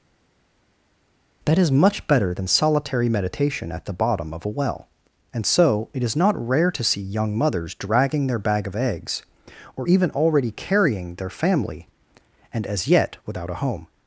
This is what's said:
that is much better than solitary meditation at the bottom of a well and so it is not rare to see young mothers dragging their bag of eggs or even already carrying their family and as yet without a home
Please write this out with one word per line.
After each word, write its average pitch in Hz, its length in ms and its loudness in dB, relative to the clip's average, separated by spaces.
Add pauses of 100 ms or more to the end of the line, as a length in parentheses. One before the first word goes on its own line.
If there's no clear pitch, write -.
(1400)
that 160 140 2
is 160 140 4
much 175 340 4
better 107 260 4
than 92 140 -4
solitary 143 600 2
meditation 101 640 -2
at 82 140 -6
the 98 60 -6
bottom 87 400 0
of 82 120 -10
a 107 40 -2
well 117 400 -4 (440)
and 113 140 -4
so 113 460 2
it 123 100 -2
is 117 140 -2
not 165 320 0
rare 160 220 2
to 127 120 -8
see - 180 -2
young 104 360 -2
mothers 107 380 -2
dragging 135 520 0
their 123 120 0
bag 104 280 0
of 95 100 -6
eggs 101 460 -4 (520)
or 135 140 -4
even 180 260 4
already 147 380 2
carrying 107 640 -2
their 92 160 -6
family 95 580 -2 (640)
and 110 140 -2
as 104 220 -4
yet 151 360 2
without 87 260 -6
a 87 100 -8
home 95 280 -4 (200)